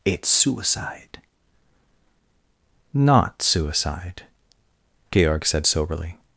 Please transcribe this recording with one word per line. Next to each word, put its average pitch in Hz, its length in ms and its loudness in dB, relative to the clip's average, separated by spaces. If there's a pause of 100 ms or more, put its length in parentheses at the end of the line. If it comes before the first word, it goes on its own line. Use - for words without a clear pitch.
It's - 260 -2
suicide" - 880 -2 (1700)
"Not 143 480 4
suicide," 78 800 -4 (880)
Georg 78 340 2
said 76 220 0
soberly. 82 520 -2 (200)